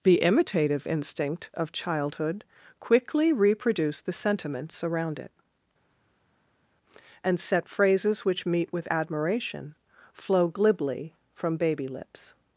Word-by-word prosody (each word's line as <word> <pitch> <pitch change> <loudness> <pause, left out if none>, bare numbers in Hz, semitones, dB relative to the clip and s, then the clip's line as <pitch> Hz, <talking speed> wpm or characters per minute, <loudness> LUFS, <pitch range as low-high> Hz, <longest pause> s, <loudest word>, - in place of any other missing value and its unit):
The 185 -2 +7
imitative 165 - +3
instinct 155 0 -3
of 165 -2 -4
childhood 160 +3 -3 0.4
quickly 300 +7 +3
reproduce 205 - +2
the 185 - -5
sentiments 160 -7 -3
around 165 -3 -2
it, - - -13 1.9
and 180 -2 +1
set 180 -2 0
phrases 200 +2 +3
which 185 -1 0
meet 170 -1 0
with 175 -2 -5
admiration 160 - -2 0.4
flow 180 -3 +2
glibly 165 -7 0 0.2
from 165 -2 -2
baby 155 -5 -1
lips. 130 0 -10
170 Hz, 110 wpm, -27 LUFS, 155-195 Hz, 1.9 s, The